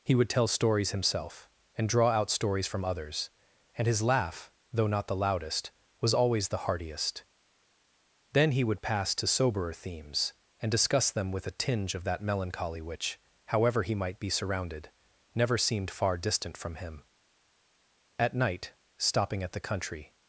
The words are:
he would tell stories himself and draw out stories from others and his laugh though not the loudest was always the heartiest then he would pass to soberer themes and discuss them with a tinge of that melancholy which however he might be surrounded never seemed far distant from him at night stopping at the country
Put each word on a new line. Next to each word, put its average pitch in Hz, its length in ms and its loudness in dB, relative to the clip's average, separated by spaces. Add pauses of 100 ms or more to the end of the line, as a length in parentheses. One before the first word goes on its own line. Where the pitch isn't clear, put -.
he 135 120 6
would 120 140 6
tell 117 180 4
stories 107 440 2
himself 87 580 -4 (260)
and 110 120 2
draw 117 220 6
out 107 200 2
stories 98 380 0
from 98 160 -2
others 85 460 -4 (480)
and 113 100 2
his 110 140 2
laugh 110 500 0 (220)
though 110 140 2
not 104 200 0
the 98 80 -2
loudest 95 560 -2 (280)
was 113 140 2
always 120 340 2
the - 180 -4
heartiest 80 580 -4 (1080)
then 147 180 6
he 131 120 2
would 107 180 0
pass 101 340 -2
to - 120 -4
soberer 101 460 0
themes 76 600 -6 (280)
and 110 100 0
discuss - 400 2
them 95 200 -2
with 95 160 -4
a 95 40 -6
tinge 101 440 -2
of 87 100 -8
that 92 180 -2
melancholy 90 580 -4
which - 380 -8 (280)
however 113 360 4
he 107 120 0
might 92 240 -4
be 101 100 -4
surrounded 90 600 -4 (460)
never 117 220 2
seemed 101 340 -2
far 92 260 0
distant - 380 -2
from 82 200 -8
him 80 280 -10 (1120)
at 120 180 0
night 104 380 -2 (140)
stopping - 560 -2
at 90 100 -6
the - 80 -6
country 85 520 -8 (140)